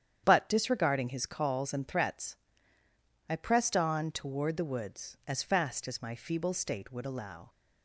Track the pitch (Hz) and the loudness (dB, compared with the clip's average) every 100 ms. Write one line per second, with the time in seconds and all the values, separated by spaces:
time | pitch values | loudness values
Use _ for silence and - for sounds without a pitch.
0 | _ _ - 175 - 220 - 240 156 139 | _ _ 8 8 6 0 2 2 2 2
1 | 120 127 - - 147 131 139 139 135 180 | -2 -4 -8 -2 0 0 -2 -4 -2 0
2 | 117 - - - _ _ _ _ _ _ | 0 -2 -14 -14 _ _ _ _ _ _
3 | _ _ - 160 - 233 - 185 160 156 | _ _ -6 -6 2 2 4 2 2 0
4 | 156 - 139 139 147 165 160 127 104 - | -2 -4 -4 -2 0 0 -2 -2 -4 -10
5 | - - - 131 - 185 143 - - 120 | -16 -14 -8 -6 0 0 0 -4 -8 -8
6 | 113 120 - 165 175 180 - 107 98 123 | -8 -10 -4 -2 -2 -2 -4 -6 -6 -8
7 | 127 127 104 82 - _ _ _ | -6 -6 -8 -12 -16 _ _ _